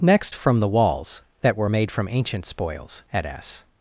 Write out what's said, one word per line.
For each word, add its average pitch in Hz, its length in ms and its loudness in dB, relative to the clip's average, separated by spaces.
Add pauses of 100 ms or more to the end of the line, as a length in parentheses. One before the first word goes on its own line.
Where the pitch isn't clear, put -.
Next, 185 320 4
from 120 280 2
the 104 80 2
walls 98 540 0 (180)
that 117 160 4
were 104 120 0
made 107 240 0
from 101 160 -2
ancient 113 380 -2
spoils 78 580 -6 (120)
at 87 100 0
S. - 400 -8 (160)